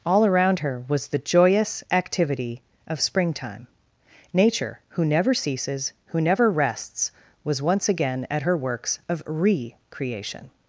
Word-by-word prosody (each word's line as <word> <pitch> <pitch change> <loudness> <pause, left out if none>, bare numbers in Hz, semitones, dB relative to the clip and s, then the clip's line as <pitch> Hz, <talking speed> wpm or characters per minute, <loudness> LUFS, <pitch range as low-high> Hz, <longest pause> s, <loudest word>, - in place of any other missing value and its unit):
All 200 +6 +5
around 185 -1 +4
her 135 -5 -4
was 145 -1 -1
the 145 - -2
joyous 180 +8 +4
activity 140 -10 -1 0.2
of 160 -2 -5
springtime. 140 - -1 0.6
Nature, 220 +6 +2
who 170 - -1
never 165 +12 +3
ceases, 135 - -2 0.2
who 165 -1 -1
never 195 +8 +4
rests, 145 - -1 0.3
was 150 -2 -2
once 190 +6 +1
again 130 -8 -1
at 150 -1 -2
her 180 +2 +2
works 125 -6 -3
of 170 -3 -3
re 155 - 0
creation. 120 -7 -7
155 Hz, 140 wpm, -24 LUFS, 135-185 Hz, 0.6 s, All